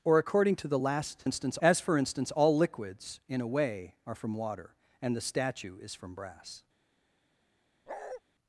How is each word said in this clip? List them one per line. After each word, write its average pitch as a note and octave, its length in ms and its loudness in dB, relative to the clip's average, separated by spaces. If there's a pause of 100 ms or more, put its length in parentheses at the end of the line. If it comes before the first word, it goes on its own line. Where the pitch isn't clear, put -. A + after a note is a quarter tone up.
Or D#3+ 140 6
according G3 400 4
to - 100 -8
the C#3 120 0
last C3+ 520 -2
instance: C3 360 -2
as, E3+ 220 6
for E3+ 160 2
instance, C3+ 340 0
all D3+ 260 6
liquids, A2 720 -2
in C3 140 -2
a A#2+ 60 -4
way, A2+ 480 -2 (120)
are A#2 80 -6
from A2 200 -6
water, G#2 400 -8 (260)
and A#2+ 160 0
the A2+ 40 -4
statue B2+ 580 -4
is A2 160 -14
from F2+ 200 -14
brass. F#2 480 -14 (1900)